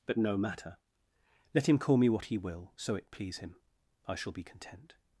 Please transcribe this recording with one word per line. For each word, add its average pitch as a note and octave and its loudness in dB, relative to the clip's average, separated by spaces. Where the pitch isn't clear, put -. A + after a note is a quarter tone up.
But A#2+ -2
no G#2+ 2
matter, F#2+ -6
let C#3+ 4
him D3 6
call C#3+ 4
me B2 6
what A2+ 0
he A2 -4
will, F2+ -8
so - -4
it - -10
please F#2 -10
him; F2 -14
I F#2+ -4
shall F#2 -8
be F2+ -8
content." - -18